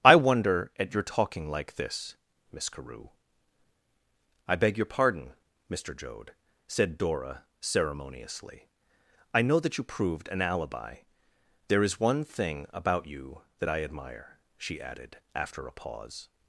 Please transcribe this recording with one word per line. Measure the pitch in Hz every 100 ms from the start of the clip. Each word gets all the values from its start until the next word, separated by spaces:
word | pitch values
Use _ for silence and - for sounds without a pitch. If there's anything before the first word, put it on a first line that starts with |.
I | 131
wonder | 165 131 123 101 87 - -
at | 98
your | 104
talking | - - 101 - 76
like | 76 73
this, | - 65 - - - _ _ _
Miss | 78 -
Carew." | - 62 57 - _ _ _ _ _ _ _ _ _ _ _ _ _ -
"I |
beg | 90 107
your | 104 107
pardon, | - 131 87 62 - _ _ _
Mister | 90 -
Joad," | 65 65 55 53 _ _ _ _
said | - 95 76
Dora | 87 76 65 67 _ _
ceremoniously. | - 95 78 73 67 64 - - - - _ _ _ _ _ _ _
"I | 120
know | 123 160
that | 156 -
you |
proved | 123 - 95 80 -
an | 95
alibi. | 90 90 78 60 57 62 _ _ _ _ _ _ _
There | 101
is | 101 -
one | 113 143
thing | 151 - 87 73 73
about | 87 90 90
you | 76 71 65 - _ _
that | 78
I | 78
admire," | 76 73 65 58 - - _ _
she | - 76
added, | 67 60 60 - _
after | - 73 - 64
a |
pause. | - - 55 57 - - _